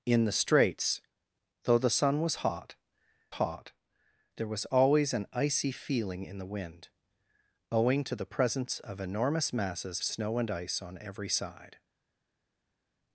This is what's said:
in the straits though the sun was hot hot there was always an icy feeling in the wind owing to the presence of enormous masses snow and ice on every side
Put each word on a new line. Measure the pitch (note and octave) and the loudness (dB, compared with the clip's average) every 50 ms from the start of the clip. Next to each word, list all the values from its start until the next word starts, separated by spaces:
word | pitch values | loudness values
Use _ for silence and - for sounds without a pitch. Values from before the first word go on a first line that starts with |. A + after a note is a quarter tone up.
| _ | _
in | A#2+ A#2+ A#2 A2+ | 4 4 4 4
the | G#2+ | 2
straits | G2 - - - D#3 C#3+ A#2+ F#2+ D#2+ - - - - - _ _ _ _ _ _ _ _ _ _ _ _ _ | 0 -2 2 4 6 6 6 4 2 -2 -4 -4 -4 -6 _ _ _ _ _ _ _ _ _ _ _ _ _
though | - A#2+ | 4 4
the | A#2+ B2+ A#2+ | 4 4 2
sun | - - D3+ C#3 C#3+ D3+ | 2 2 2 2 2 2
was | D#3+ E3 - | 0 -2 -2
hot | - - - E2+ F2 - - - _ _ _ _ _ _ _ _ _ _ _ | 0 -2 -2 -2 -2 -10 -14 -20 _ _ _ _ _ _ _ _ _ _ _
hot | - - - E2 E2+ - - - _ _ _ _ _ _ _ _ _ _ _ _ _ | -2 0 0 0 0 -6 -12 -20 _ _ _ _ _ _ _ _ _ _ _ _ _
there | - A2+ | -6 -4
was | G#2+ A2 G2+ - | -4 -4 -6 -4
always | - C3+ B2+ C3 C#3 D3 D3+ D3 C#3 - | 2 6 6 6 8 6 4 4 2 0
an | A2 G2+ _ | -2 -4 _
icy | - B2 C#3 D3 - - - C#3 | -2 -2 0 0 0 -2 -2 -4
feeling | B2+ - - - C#3 A#2+ G#2+ F#2+ F2+ F2+ F#2+ | -6 -6 -4 -2 0 0 0 -2 -4 -6 -6
in | D#2 G2+ | -8 -8
the | G2 F#2 | -8 -8
wind | F#2+ G#2 G2+ F#2 E2+ E2 E2+ - - _ _ _ _ _ _ _ _ _ _ _ _ _ _ _ _ | -6 -6 -6 -6 -6 -10 -14 -20 -20 _ _ _ _ _ _ _ _ _ _ _ _ _ _ _ _
owing | A2+ A2+ A#2 B2 C3+ C#3+ C#3 | 2 4 4 4 2 2 0
to | - B2 | -2 -4
the | G2+ - | -6 -6
presence | _ - - B2+ A#2 - C3+ B2 - - - | _ 2 2 2 2 2 -2 -4 -4 -6 -8
of | - A#2+ G2 G2 | -8 -10 -8 -6
enormous | G2 F2+ G2 G#2+ A#2+ C#3 D#3 D#3+ - - - | -4 -4 -2 0 0 0 0 0 -2 -2 -2
masses | A#2 G2+ F#2+ F2 - - F#2+ F2 - - | -2 -2 -2 -4 -6 -8 -8 -6 -6 -6
snow | - - - G#2+ G#2+ A2+ A#2+ | -6 -4 -4 -4 -2 0 -2
and | A#2+ G#2+ | 0 -2
ice | G2 F2 F2+ E2+ - - | -2 -4 -4 -6 -6 -8
on | F#2+ F2+ F#2 E2 | -8 -10 -10 -10
every | - G#2 F#2+ - G2+ F#2+ | -10 -10 -8 -8 -4 -4
side | - - G2 F2 E2 - E2 - - _ _ _ _ _ _ _ _ _ _ _ _ _ _ _ _ _ _ _ _ _ _ _ _ _ _ _ | -2 -4 -4 -6 -10 -14 -20 -20 -20 _ _ _ _ _ _ _ _ _ _ _ _ _ _ _ _ _ _ _ _ _ _ _ _ _ _ _